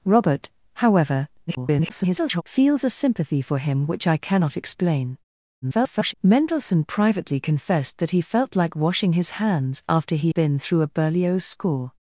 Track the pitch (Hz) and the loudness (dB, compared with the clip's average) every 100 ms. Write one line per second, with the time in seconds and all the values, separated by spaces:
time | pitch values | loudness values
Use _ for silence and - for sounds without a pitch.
0 | 190 220 190 139 - _ _ - 233 196 | 4 4 4 -2 -4 _ _ 0 2 4
1 | 147 135 147 - - 131 127 143 165 - | 2 0 -4 -10 -10 -6 0 0 0 -2
2 | 180 180 320 175 - - 277 285 262 - | -2 0 -2 -4 -4 2 2 2 0 0
3 | 277 214 156 143 - 139 147 135 147 - | 0 0 -2 -2 0 -2 0 0 -2 0
4 | 175 156 - 196 156 - - - 175 147 | 0 0 0 0 0 -2 -8 -2 0 0
5 | 127 127 _ _ _ _ 131 214 262 - | -4 -10 _ _ _ _ -4 -2 -2 -2
6 | - - 185 240 311 320 - 170 151 - | -4 0 4 4 4 -2 0 0 0 0
7 | 214 202 - 139 - 151 - 165 131 - | 0 0 -4 -4 -2 -2 0 -2 -2 -4
8 | 165 180 - 226 262 190 165 156 156 185 | 0 0 0 -2 0 0 -2 0 -2 0
9 | 196 170 175 - 214 165 131 135 - 165 | 0 0 -2 -2 -2 0 -2 -4 0 0
10 | - 160 165 165 156 143 - 170 151 - | 0 -2 0 2 0 0 0 0 0 0
11 | 156 175 180 185 - - 190 139 127 _ | 0 0 0 0 -4 -4 -2 -2 -6 _